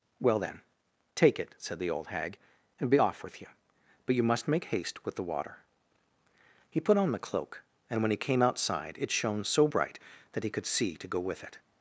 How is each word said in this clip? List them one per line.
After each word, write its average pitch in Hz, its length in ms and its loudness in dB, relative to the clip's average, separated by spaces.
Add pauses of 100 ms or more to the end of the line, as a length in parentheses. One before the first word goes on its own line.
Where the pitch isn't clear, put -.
(180)
'Well, 113 200 4
then, - 220 -6 (520)
take - 260 6
it,' - 200 -8
said - 180 -8
the 87 140 -2
old 78 160 -4
hag, 87 320 -6 (400)
'and 131 100 -2
be 131 80 6
off 107 260 2
with - 200 -14
you, 95 60 -16 (580)
but 127 100 2
you 117 80 4
must 117 240 2
make 156 180 0
haste - 380 -6
with - 120 -6
the 98 80 -4
water.' 76 340 -4 (1120)
He 160 100 -2
put 208 160 4
on 190 160 2
the 101 60 0
cloak, - 460 -6 (260)
and 110 120 0
when 110 100 2
he 104 40 4
came 127 260 0
outside 82 560 -2
it - 140 -4
shone 104 320 -2
so 151 240 4
bright 104 340 0 (340)
that - 100 -4
he 107 80 -2
could - 160 -6
see 90 300 -2
to - 100 -14
go 92 120 -2
with 90 240 -4
it. - 160 -18 (220)